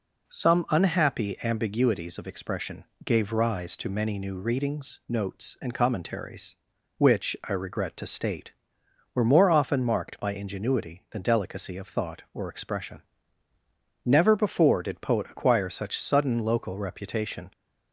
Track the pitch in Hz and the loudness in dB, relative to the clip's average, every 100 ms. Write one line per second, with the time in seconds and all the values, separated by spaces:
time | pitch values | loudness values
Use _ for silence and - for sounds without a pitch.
0 | _ _ _ - - 175 165 160 185 175 | _ _ _ 0 2 2 2 2 2 2
1 | 147 - 101 101 113 113 110 107 127 92 | 0 0 -4 -2 -2 -2 -2 2 2 0
2 | 87 - 92 - - 92 - 87 - _ | -4 -8 -8 -10 -6 -6 -6 -10 -16 _
3 | - 117 104 110 117 95 90 - 101 101 | 0 0 2 0 0 -2 -4 -4 -4 -2
4 | 107 101 98 95 107 123 143 147 135 - | -2 -4 -6 -4 -2 -2 -2 -4 -6 -8
5 | - 117 98 _ - - 123 - 123 104 | -4 -2 -2 _ -6 -4 -8 0 2 2
6 | 87 95 95 98 - - _ _ _ _ | -4 -8 -8 -8 -8 -10 _ _ _ _
7 | 143 107 - - - 98 92 107 90 - | 4 4 0 -6 -4 -4 -4 -4 -4 -4
8 | 107 - 110 85 - _ _ _ _ _ | -2 0 -2 -4 -10 _ _ _ _ _
9 | _ - 117 147 190 160 139 139 123 104 | _ 0 4 6 6 4 2 -2 0 0
10 | 85 - 104 98 98 98 113 127 87 85 | -2 -6 -6 -4 -6 -4 -2 -2 -4 -16
11 | _ 104 92 117 92 95 - 92 95 - | _ -4 0 0 0 -4 -4 -6 -6 -4
12 | 90 80 _ - 92 - - 101 - 90 | -4 -8 _ -8 -8 -8 -6 -6 -8 -16
13 | _ _ _ _ _ _ _ _ _ _ | _ _ _ _ _ _ _ _ _ _
14 | 123 143 185 214 202 - 156 95 92 90 | 4 6 6 4 2 4 6 6 0 -6
15 | - 110 - - 131 117 92 - 101 - | 0 0 0 0 2 4 2 -4 -2 0
16 | - 143 143 117 110 117 - 95 98 - | 4 4 2 -2 0 -2 -2 -6 -6 -6
17 | 101 113 107 - 87 _ _ _ _ | -6 -4 -4 -8 -12 _ _ _ _